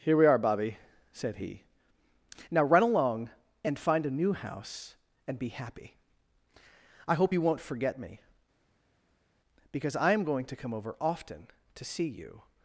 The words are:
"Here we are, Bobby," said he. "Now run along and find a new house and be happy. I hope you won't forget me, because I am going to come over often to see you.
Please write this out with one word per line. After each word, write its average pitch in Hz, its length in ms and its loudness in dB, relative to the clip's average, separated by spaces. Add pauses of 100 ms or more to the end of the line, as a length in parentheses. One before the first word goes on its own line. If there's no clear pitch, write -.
"Here 156 160 4
we 156 80 8
are, 139 140 8
Bobby," 107 380 0 (340)
said 110 240 -6
he. 98 280 -10 (880)
"Now 165 140 2
run 156 180 8
along 131 480 2 (340)
and 147 140 -2
find 160 260 0
a 135 140 -2
new 185 160 2
house - 640 -10 (320)
and 131 100 -6
be 120 120 -6
happy. - 500 -14 (1080)
I 165 60 2
hope 185 220 2
you 180 80 2
won't 160 200 2
forget 131 380 -4
me, 98 220 -14 (1500)
because 143 240 -4
I 156 160 2
am 214 140 2
going 135 220 -2
to 131 100 -10
come 120 160 -8
over 110 260 -8
often 151 480 -6 (280)
to 127 100 -14
see 165 240 -4
you. 98 340 -14 (220)